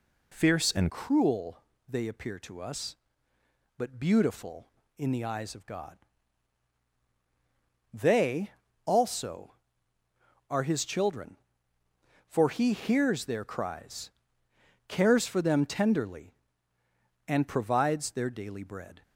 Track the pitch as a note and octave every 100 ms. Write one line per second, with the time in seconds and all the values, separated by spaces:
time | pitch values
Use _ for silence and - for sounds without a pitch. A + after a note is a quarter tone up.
0 | _ _ _ - D#3+ E3 - - F2 -
1 | - D4 G3 A2 E2+ - _ _ - B2
2 | A2+ A2 B2 F#2+ - F2+ F#2+ - - -
3 | _ _ _ _ _ _ _ - B2 B2+
4 | D3+ A3 D#3 - F#2 E2 - _ _ -
5 | C#3 B2 A2+ A2 A2 G#2+ - G2 C#2+ F2
6 | _ _ _ _ _ _ _ _ _ _
7 | _ _ _ _ _ _ _ _ _ A2+
8 | C#3 A#3 C#3+ C#3 G3+ _ _ _ - G#3
9 | B3 - G#2 F2 F#2+ _ _ _ _ _
10 | _ _ _ _ _ C#3 C3+ D3+ - F#3
11 | G3+ C3+ E2 - _ _ _ _ _ _
12 | _ _ _ - D3+ - A#3+ G#3+ - B3+
13 | C#4 D#3+ - A2+ G#2 - F#2 D#2 - -
14 | - _ _ _ _ _ _ _ - -
15 | G3+ A#3+ - F#3 E3 D3 C#3+ - G#3+ F#3+
16 | G2+ E2+ E2 _ _ _ _ _ _ _
17 | _ _ - C#3+ C#3 C3+ G#2+ B2 D3 D#3
18 | - - B2 A2+ G2+ G2 F#2 G2 E2+ -
19 | _